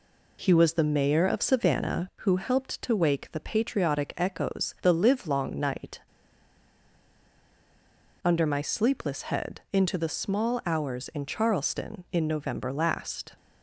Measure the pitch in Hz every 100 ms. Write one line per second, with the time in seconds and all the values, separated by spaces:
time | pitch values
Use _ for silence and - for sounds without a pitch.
0 | _ _ _ - - 165 165 - 151 147
1 | 139 151 185 220 - 247 190 117 - -
2 | 185 - - 185 - 254 262 - - 214
3 | 160 143 - 160 - 214 226 208 175 147
4 | 143 - 185 - 147 - - - 180 165
5 | 214 269 165 143 131 143 143 - - -
6 | _ _ _ _ _ _ _ _ _ _
7 | _ _ _ _ _ _ _ _ _ _
8 | _ _ 180 165 160 143 147 - 240 269
9 | - - - 131 - - _ 196 185 170
10 | 160 - - 202 233 240 180 160 143 123
11 | - 147 139 - 226 180 - - - -
12 | - 170 156 156 143 123 123 139 165 -
13 | - - - - _ _